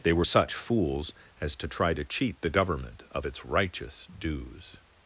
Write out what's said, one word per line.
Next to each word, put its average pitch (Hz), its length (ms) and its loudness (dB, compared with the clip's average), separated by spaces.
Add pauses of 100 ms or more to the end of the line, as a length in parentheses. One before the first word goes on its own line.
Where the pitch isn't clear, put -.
They 85 100 4
were 85 120 4
such - 300 6
fools 78 600 0 (280)
as 76 160 0
to - 100 -6
try 85 260 2
to 73 120 -2
cheat - 360 -2
the 104 80 0
Government 82 640 0
of 67 140 -4
its 67 200 -6
righteous 85 640 -2
dues. - 720 -8 (260)